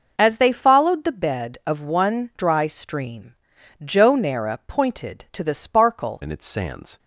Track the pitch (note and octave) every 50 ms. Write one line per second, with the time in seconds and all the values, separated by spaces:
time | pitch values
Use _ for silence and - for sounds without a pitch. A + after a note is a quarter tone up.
0 | _ _ _ - G#3 A3+ A3 - B3+ B3 A#3+ - - C4 C4+ C#4 D4+ E4+ F#4 D#4
1 | D4 E4+ C4 F#3+ E3 D#3 C3 B2 A#2 A#2+ B2 - _ - D#3 D3 D3 D3 D#3+ F3
2 | F#3+ G3+ A3+ A#3+ A#3+ A#3 _ - F#3 E3+ D#3+ D#3 D3+ D#3 - - - - - D3
3 | C3 B2 A#2 A2+ G2 A#2 _ _ _ _ _ _ - - _ _ D3+ C#3+ - G3
4 | G#3+ B3 C#4+ C4+ G3+ C#3+ C3 A#2+ A2 G#2+ A2 - _ - - - C4+ B3+ - -
5 | - G#2 - - - _ - - D#3+ D#3 D3 - - - - A3+ A3+ A#3 - -
6 | - A2+ A2+ - - D2+ D2+ - - - - G#2+ F#2 D2+ B1+ G1+ - - - _
7 | _